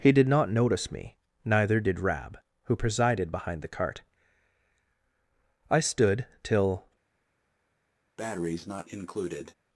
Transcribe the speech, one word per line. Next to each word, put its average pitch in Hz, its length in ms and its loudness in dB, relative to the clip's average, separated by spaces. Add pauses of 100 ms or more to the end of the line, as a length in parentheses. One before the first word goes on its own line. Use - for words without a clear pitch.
He 139 100 8
did 135 160 6
not 139 220 2
notice 113 420 0
me, - 240 -12 (300)
neither 107 340 4
did 95 200 0
Rab, 85 400 -4 (240)
who 120 120 0
presided 110 560 0
behind 85 300 -6
the - 80 -12
cart. - 340 -6 (1700)
I 151 100 4
stood 113 460 2 (160)
till 98 480 0 (2750)